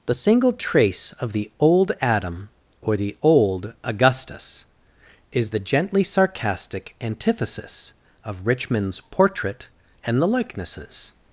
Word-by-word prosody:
The 120 - +2
single 245 - +5
trace 100 - +2
of 120 -4 -5
the 105 0 -4
old 175 +5 +5
Adam, 100 -5 -1 0.3
or 110 -1 0
the 100 0 -5
old 105 - +3
Augustus, 130 +4 +1 0.7
is 115 -3 0
the 110 0 -3
gently 175 - +1
sarcastic 110 - 0
antithesis 165 - -3 0.3
of 100 -2 -11
Richmond's 120 -6 -1
"portrait" 190 - 0 0.3
and 120 +2 0
the 170 - +3
"likenesses." 245 +4 -3
120 Hz, 115 wpm, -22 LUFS, -, 0.7 s, single